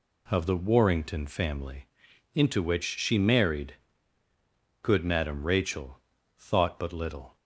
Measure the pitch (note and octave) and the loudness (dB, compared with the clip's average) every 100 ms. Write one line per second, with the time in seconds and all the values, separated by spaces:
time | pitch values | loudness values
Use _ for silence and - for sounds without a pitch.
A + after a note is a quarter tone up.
0 | _ _ - F#2+ E2+ F2+ F#2+ A#2+ G#2 E2 | _ _ -2 0 2 -2 4 4 6 2
1 | D2+ D#2+ C#2+ - E2 C#2+ C2+ C#2 - _ | -2 -6 -6 -4 -4 -4 -8 -12 -18 _
2 | _ _ _ D#3+ C#3+ A2 E2 F2 - - | _ _ _ 0 0 0 0 -2 -2 -8
3 | - A2 G2 B2 F#2 D2+ C#2+ - _ _ | -2 2 4 4 2 -2 -8 -14 _ _
4 | _ _ _ _ _ _ _ _ - G2 | _ _ _ _ _ _ _ _ 0 2
5 | F2 E2 D#2 D2 D#2 F#2+ F#2 E2 C2+ - | 2 0 -2 -4 0 0 0 -8 -12 -18
6 | _ _ _ _ - G2+ E2+ - E2+ E2 | _ _ _ _ -2 2 2 0 -8 -4
7 | D#2+ C#2+ C#2 _ | -6 -8 -16 _